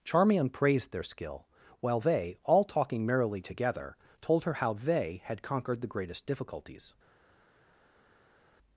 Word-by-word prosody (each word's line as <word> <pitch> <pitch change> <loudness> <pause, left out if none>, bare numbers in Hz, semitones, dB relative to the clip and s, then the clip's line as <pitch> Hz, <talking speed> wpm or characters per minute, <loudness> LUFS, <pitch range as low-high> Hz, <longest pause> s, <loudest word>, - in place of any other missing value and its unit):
Charmian 185 -4 +5
praised 140 0 +2
their - - -5
skill, - - -7 0.3
while 120 -1 0
they 130 - +1
all 195 - +7
talking 130 - -1
merrily 115 -5 +1
together - - -4 0.2
told 160 0 +2
her 170 - -1
how 115 -5 0
they 105 - -1
had 110 -3 -7
conquered 125 -3 -3
the 120 - -4
greatest 95 -4 -6
difficulties. 140 -1 -7
125 Hz, 130 wpm, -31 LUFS, 110-155 Hz, 0.3 s, all